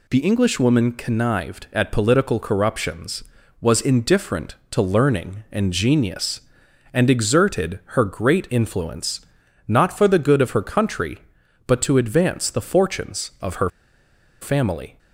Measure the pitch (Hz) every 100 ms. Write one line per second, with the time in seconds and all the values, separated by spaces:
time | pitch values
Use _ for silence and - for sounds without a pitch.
0 | _ 131 160 233 240 - 123 120 120 120
1 | - 113 120 104 82 - - 104 101 -
2 | 107 127 135 113 - 98 107 - - 82
3 | 95 - - _ _ _ 113 117 143 127
4 | 113 196 - 87 - - _ - 95 101
5 | 143 101 87 101 - 107 95 90 113 156
6 | 101 - - - _ _ _ _ _ 127
7 | 127 123 107 147 196 - 82 92 - -
8 | 104 - 113 185 - 123 110 95 82 -
9 | - - _ _ _ _ - 113 180 -
10 | 208 185 139 139 123 113 - - 214 -
11 | 80 - _ _ _ _ - 123 - 135
12 | 117 147 180 - - - - 175 190 -
13 | - - - _ - - 90 _ _ _
14 | _ _ _ _ - 143 113 78 65 _
15 | _